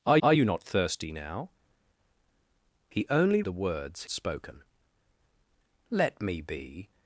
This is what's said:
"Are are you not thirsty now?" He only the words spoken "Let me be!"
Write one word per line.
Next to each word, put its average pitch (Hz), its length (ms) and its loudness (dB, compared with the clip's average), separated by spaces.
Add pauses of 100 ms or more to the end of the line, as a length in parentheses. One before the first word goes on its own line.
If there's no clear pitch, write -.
"Are 151 160 6
are 156 120 6
you 147 140 6
not 95 180 0
thirsty 87 480 -2
now?" 78 380 -10 (1400)
He - 220 -2
only 190 360 2
the 95 80 -4
words 82 560 -6
spoken - 540 -8 (1300)
"Let 190 320 -2
me 92 200 -4
be!" 76 480 -12 (160)